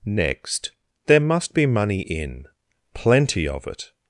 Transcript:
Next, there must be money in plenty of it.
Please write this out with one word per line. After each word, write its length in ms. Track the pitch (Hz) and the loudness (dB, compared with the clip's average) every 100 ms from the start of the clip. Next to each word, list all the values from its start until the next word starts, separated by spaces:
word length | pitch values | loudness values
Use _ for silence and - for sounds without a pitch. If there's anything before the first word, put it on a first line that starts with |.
Next, 640 | 104 104 78 67 - - - _ _ _ - | -2 -2 -2 -2 -8 -10 -10 _ _ _ 4
there 140 | 151 | 4
must 320 | 151 170 - | 4 -2 0
be 120 | 170 143 | 0 2
money 340 | 113 104 95 | 2 0 -2
in 480 | - 80 73 64 65 _ _ _ _ | -4 -6 -6 -10 -18 _ _ _ _
plenty 540 | - 113 127 143 95 73 | -2 2 4 2 -2 -2
of 180 | 67 - | -4 -10
it. 260 | - - _ | -14 -18 _